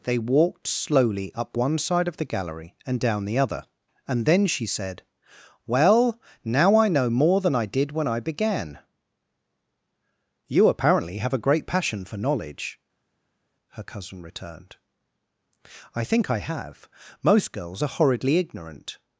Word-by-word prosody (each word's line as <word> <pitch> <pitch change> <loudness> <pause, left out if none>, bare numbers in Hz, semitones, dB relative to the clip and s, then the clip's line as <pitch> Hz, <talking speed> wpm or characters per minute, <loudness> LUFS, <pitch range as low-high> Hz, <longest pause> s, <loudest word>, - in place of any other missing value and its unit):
They 125 0 -1
walked 135 +9 +1
slowly 110 -9 +1
up 120 0 -6
one 135 +6 0
side 175 +2 0
of 170 - -7
the 155 - -3
gallery 85 - -7
and 125 -2 -2
down 105 -5 0
the 110 +6 -2
other, 135 - -1 0.4
and 120 -3 -2
then 190 +6 +4
she 125 - -1
said: 95 -2 -5 0.6
"Well, 215 - +4 0.2
now 160 - +4
I 220 -1 +5
know 135 -9 +1
more 160 +11 +3
than 180 -8 +1
I 115 -3 0
did 135 +7 -1
when 155 -1 -2
I 115 0 -1
began!" 160 - -3 1.7
"You - - +5
apparently 90 +4 +1
have 125 +3 -3
a 130 - -2
great 145 +3 +2
passion 115 - -2
for 105 +3 -11
knowledge," 105 - -4 0.9
her - - -13
cousin 95 -2 -12
returned. 85 - -14 1.2
"I 115 - -3
think 225 - +1
I 115 - 0
have; - - -9 0.3
most - - +4
girls 90 +3 -9
are 150 - -3
horridly 135 0 +3
ignorant." 80 - -7
125 Hz, 150 wpm, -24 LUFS, 105-160 Hz, 1.7 s, I